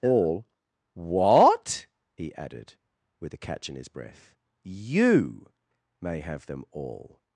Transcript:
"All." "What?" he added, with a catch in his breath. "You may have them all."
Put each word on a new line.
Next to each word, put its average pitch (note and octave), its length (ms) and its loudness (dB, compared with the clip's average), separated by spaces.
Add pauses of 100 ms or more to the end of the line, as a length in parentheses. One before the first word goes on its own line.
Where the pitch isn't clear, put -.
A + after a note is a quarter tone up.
"All." G#2+ 440 2 (480)
"What?" G2+ 920 4 (280)
he - 200 -10
added, - 400 -14 (440)
with D2+ 140 -12
a - 40 -18
catch - 320 -10
in C#2 60 -12
his B1+ 120 -14
breath. - 480 -20 (280)
"You G#2 880 2 (500)
may E2+ 180 -6
have D2+ 260 -10
them C2+ 260 -12
all." B1+ 500 -14 (140)